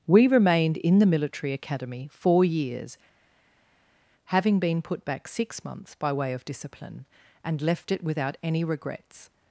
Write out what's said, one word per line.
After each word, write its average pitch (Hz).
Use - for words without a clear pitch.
We 214
remained 170
in 175
the 208
Military 147
Academy 135
four 180
years, 127
having 190
been 170
put -
back 139
six -
months -
by 143
way 139
of 127
discipline, 123
and 156
left 165
it 185
without 151
any 165
regrets. -